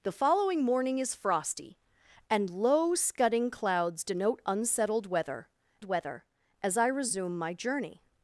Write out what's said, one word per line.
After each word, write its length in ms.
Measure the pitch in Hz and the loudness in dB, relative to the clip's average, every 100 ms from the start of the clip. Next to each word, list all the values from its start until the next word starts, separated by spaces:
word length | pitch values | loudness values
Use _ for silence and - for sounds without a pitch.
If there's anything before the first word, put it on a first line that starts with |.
The 80 | 294 | -6
following 520 | - 277 370 392 339 | 0 2 4 2 2
morning 340 | 247 254 262 262 | 2 2 0 -2
is 160 | 262 | -4
frosty, 640 | - 202 165 151 - 139 - _ _ _ - _ | -4 0 0 -2 -8 -12 -20 _ _ _ -20 _
and 220 | 214 196 | 0 0
low, 460 | 175 233 302 339 | 0 4 4 4
scudding 560 | 349 - - 233 233 240 | 2 0 2 2 2 0
clouds 520 | - 202 180 175 165 | -2 0 2 0 -4
denote 380 | - 180 202 254 - | -6 0 0 0 -2
unsettled 580 | 196 226 - 208 220 | -2 0 0 0 -2
weather 420 | 202 175 156 127 - _ _ _ | 0 -2 -2 -8 -12 _ _ _
weather, 400 | 196 175 143 123 _ _ _ _ | -4 -4 -4 -12 _ _ _ _
as 160 | 196 202 | -2 2
I 100 | 233 | 2
resume 520 | 269 247 190 180 175 | 0 -2 -2 -4 -4
my 140 | 165 | -4
journey. 500 | 175 240 277 170 - _ _ | -4 -4 -4 -6 -12 _ _